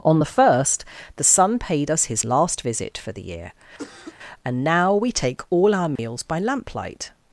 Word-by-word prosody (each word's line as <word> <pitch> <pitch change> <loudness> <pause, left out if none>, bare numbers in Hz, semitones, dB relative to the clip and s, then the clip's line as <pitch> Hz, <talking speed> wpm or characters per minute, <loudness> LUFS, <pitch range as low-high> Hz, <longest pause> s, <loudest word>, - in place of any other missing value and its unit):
On 160 0 +4
the 150 - +1
first 260 - +2 0.3
the - - +4
sun 195 +6 +6
paid 155 -9 -4
us 155 0 +2
his 115 -3 -2
last 125 +9 0
visit 120 -3 -6
for - - -12
the - - -15
year, 85 -1 -14 0.9
and 125 0 -4
now 175 +5 +2
we 240 +4 0
take 130 - -3
all 195 +4 +3
our 175 -3 -2
meals 120 -3 -7
by 160 0 -5
lamplight. 255 +6 -7
160 Hz, 180 wpm, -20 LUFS, 125-195 Hz, 0.9 s, sun